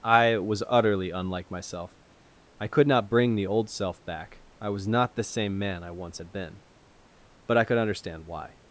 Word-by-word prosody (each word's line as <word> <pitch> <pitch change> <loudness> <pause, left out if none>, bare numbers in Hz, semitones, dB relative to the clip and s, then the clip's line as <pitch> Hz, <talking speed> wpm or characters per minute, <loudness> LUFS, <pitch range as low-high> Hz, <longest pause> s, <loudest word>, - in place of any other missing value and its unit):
I 115 0 +6
was 105 -1 -2
utterly 105 -7 +3
unlike 90 0 -6
myself; 90 -1 -10 0.6
I 105 - -5
could 145 +5 +5
not 125 -7 +4
bring 120 +1 +4
the 100 -2 0
old 105 +3 0
self 100 -4 -5
back; - - -10 0.2
I 105 - -6
was 100 0 -5
not 120 +2 +2
the 115 - -2
same 100 -3 -3
man 95 -4 -4
I 85 - -12
once 85 -1 -11
had 85 +1 -15
been. 95 -4 -10 0.9
But 120 - +2
I 115 - +7
could 120 +1 +2
understand 85 -7 -4
why. 85 -1 -12
100 Hz, 195 wpm, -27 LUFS, 90-115 Hz, 0.9 s, I